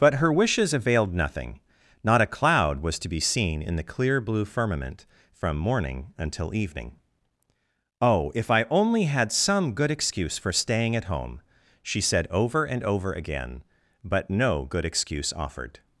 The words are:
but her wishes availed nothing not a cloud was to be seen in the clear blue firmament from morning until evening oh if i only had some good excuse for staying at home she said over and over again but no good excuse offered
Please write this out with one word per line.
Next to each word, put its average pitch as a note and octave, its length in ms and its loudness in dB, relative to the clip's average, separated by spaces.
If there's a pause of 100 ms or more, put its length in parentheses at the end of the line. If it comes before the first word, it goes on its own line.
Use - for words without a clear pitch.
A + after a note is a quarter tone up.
but C#3+ 140 6
her D#3 180 4
wishes G#3 400 2
availed A#2 400 2
nothing C#2 460 -4 (440)
not A2+ 180 6
a G#2+ 40 6
cloud G2 560 2
was E2 160 -2
to - 100 -10
be E2 120 -4
seen E2 420 0
in E2+ 140 -4
the D#2+ 80 -2
clear C3 360 -2
blue G#2+ 260 -2
firmament F2 600 -4 (260)
from D#2+ 260 -4
morning D#2 600 -2
until D#2+ 380 -6
evening D2+ 380 -6 (1080)
oh E2 320 4
if A2+ 160 -4
i A2+ 220 4
only A3 320 2
had C#3 280 0
some F#3 440 0
good D3 160 0
excuse - 480 -2
for F#2+ 120 -2
staying A2+ 440 0
at A2 80 -2
home B1 360 -6 (440)
she - 180 -2
said F2 300 2
over A#2 340 2
and B2 180 -4
over G2 300 0
again C2+ 480 -6 (420)
but F#2+ 240 -2
no G2 380 2
good D#2+ 200 -2
excuse - 480 -4
offered C#2 480 -8 (180)